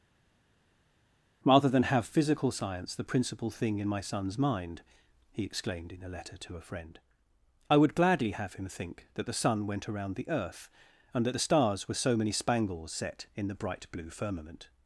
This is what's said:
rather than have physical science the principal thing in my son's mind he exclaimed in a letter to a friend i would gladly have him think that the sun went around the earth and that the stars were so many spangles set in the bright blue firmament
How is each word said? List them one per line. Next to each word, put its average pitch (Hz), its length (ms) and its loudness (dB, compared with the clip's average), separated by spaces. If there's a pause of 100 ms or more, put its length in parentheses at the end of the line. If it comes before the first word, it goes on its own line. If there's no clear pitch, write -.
(1400)
rather 135 240 8
than 123 160 6
have 123 220 2
physical 147 440 2
science 95 440 -6
the 120 100 -6
principal 117 460 0
thing 107 280 -2
in 101 100 -2
my 101 120 0
son's 98 380 -4
mind 92 440 -2 (480)
he - 120 -6
exclaimed 87 500 -6
in 92 100 -14
a 92 60 -10
letter 92 280 -12
to 87 200 -12
a 82 60 -12
friend 85 380 -12 (680)
i 147 80 8
would 151 160 6
gladly 170 380 4
have 101 220 -8
him 95 140 -8
think - 460 -10
that 104 120 -4
the 117 60 -6
sun 107 340 0
went 101 220 -4
around 101 280 -4
the 123 120 -8
earth 110 400 -4 (460)
and 120 100 2
that 127 80 0
the 123 80 -4
stars 113 480 4
were 113 60 -4
so 120 240 2
many 107 160 2
spangles 92 580 0
set - 440 -8
in 101 120 -2
the 101 80 -4
bright 92 360 -6
blue 82 180 -8
firmament 85 600 -8 (160)